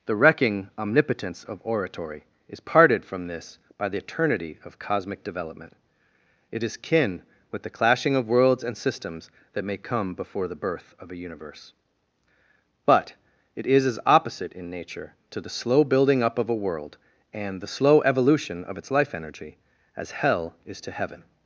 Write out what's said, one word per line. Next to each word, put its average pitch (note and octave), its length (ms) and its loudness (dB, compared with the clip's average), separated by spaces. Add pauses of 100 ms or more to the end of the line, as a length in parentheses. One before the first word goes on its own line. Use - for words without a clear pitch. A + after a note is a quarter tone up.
The A2 80 0
wrecking G#2+ 540 4 (100)
omnipotence G#2+ 640 -2
of G2+ 200 -12
oratory F2 600 -6 (260)
is G2+ 100 -14
parted D3 460 6
from F2+ 240 -8
this E2+ 320 -12 (180)
by G2+ 120 -4
the F#2+ 80 -6
eternity F#2 680 -2
of - 160 -18
cosmic G2 460 -4
development; E2 500 -10 (760)
it A2+ 120 -4
is A2 140 -6
kin A2+ 440 0 (300)
with A#2 120 -8
the - 60 -10
clashing B2 460 2
of A2+ 140 0
worlds B2+ 340 4
and A#2 140 -6
systems F2+ 520 -6 (240)
that G2 120 -4
may G2 140 -4
come G2+ 340 -4
before F#2 340 -6
the E2+ 140 -10
birth F2 380 -6
of F2+ 120 -16
a F2+ 60 -10
universe; D#2 560 -14 (1120)
but A#2 300 4 (400)
it A2+ 100 -8
is C3+ 220 4
as A#2 180 -2
opposite C#3 480 0
in F2+ 160 -12
nature E2+ 460 -12 (160)
to G#2 100 -8
the - 80 -14
slow C3 340 2
building C3+ 380 4
up A#2 160 0
of A#2+ 100 0
a A2+ 140 -2
world D#2+ 380 -6 (340)
and G2 260 -6
the G2 140 -10
slow C#3+ 300 6
evolution B2+ 640 2
of F#2+ 120 -8
its - 140 -10
life C3+ 240 0
energy D#2 420 -12 (380)
as - 260 -10
hell F2+ 320 0 (140)
is G2 120 -14
to - 120 -12
heaven. - 320 -8 (220)